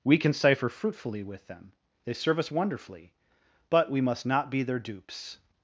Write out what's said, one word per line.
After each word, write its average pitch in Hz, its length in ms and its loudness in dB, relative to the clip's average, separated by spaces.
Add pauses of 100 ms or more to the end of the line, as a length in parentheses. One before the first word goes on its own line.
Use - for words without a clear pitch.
We 143 140 6
can 151 160 2
cipher 139 360 4
fruitfully 120 540 -6
with 98 240 -14
them; 90 240 -18 (340)
they 120 80 -4
serve 160 260 0
us - 120 -4
wonderfully; 127 600 -4 (560)
but 165 220 4
we 139 100 2
must 123 260 0
not 131 240 0
be 135 120 -2
their 127 160 -2
dupes. - 600 -12 (260)